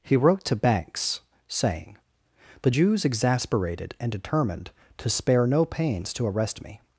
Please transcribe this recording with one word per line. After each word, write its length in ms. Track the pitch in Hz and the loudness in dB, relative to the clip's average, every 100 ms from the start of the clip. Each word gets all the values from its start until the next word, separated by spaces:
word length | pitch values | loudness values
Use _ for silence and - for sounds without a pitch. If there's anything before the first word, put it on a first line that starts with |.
He 120 | - 131 | 2 4
wrote 260 | 143 190 | 4 2
to 100 | - | -2
Banks, 640 | 110 123 104 78 - - - _ _ _ | 2 2 2 -2 -8 -8 -8 _ _ _
saying, 500 | - 120 80 - - _ _ _ _ - - | -2 -2 -2 -12 -20 _ _ _ _ -20 -2
"the 100 | 131 | 0
Jews 360 | 123 190 214 147 | 4 2 2 0
exasperated 880 | 113 123 123 - 110 87 87 85 - | 2 2 0 0 -2 -2 -4 -10 -6
and 120 | 120 | -4
determined 600 | 104 - 156 123 87 90 _ _ - | -4 -2 0 0 -4 -12 _ _ -8
to 120 | - | -6
spare 360 | - - 127 120 | -2 2 4 4
no 200 | 147 165 | 2 0
pains 460 | - 160 92 101 | -2 -2 -2 -6
to 120 | - 117 | -4 -2
arrest 360 | 101 110 - | -2 -4 -6
me." 200 | - 104 _ | -14 -18 _